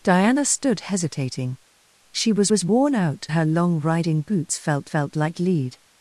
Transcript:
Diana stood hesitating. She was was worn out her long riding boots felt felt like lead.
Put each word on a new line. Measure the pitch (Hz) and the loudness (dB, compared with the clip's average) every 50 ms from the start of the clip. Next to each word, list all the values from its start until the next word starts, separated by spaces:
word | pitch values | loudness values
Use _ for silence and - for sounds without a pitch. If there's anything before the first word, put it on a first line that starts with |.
| _ | _
Diana | 202 180 180 196 220 254 285 277 | 4 4 4 4 4 2 2 0
stood | - - - - 277 214 - | 0 -2 0 0 -2 -2 -2
hesitating. | - - 196 190 170 151 - 147 135 127 - - 131 127 127 - _ _ _ _ _ _ _ _ _ _ | -4 -6 -4 -4 -4 -4 -4 -6 -6 -6 -6 -6 -6 -6 -8 -10 _ _ _ _ _ _ _ _ _ _
She | - - - 233 208 | -8 -2 0 0 2
was | 190 202 | 2 2
was | - 214 196 | 2 2 2
worn | 175 165 208 247 277 294 277 | 2 2 2 2 2 2 2
out | 220 180 156 139 - - - | 2 0 0 -2 -4 -6 -2
her | 151 165 160 | 0 2 2
long | 156 160 170 175 180 170 156 | 2 2 2 2 2 0 0
riding | 143 160 165 170 165 170 156 156 | 0 0 0 0 0 0 0 -2
boots | 147 - 214 170 - - - | 0 0 -2 -2 -2 -4 -6
felt | - - 160 147 139 - | -4 -2 -2 -2 -2 -4
felt | - - 156 143 135 - | -4 -4 -2 -2 -2 -2
like | 156 151 156 160 - | -2 -4 -2 -2 -2
lead. | 175 185 185 156 131 127 - _ _ _ _ _ | 0 0 0 0 -2 -4 -8 _ _ _ _ _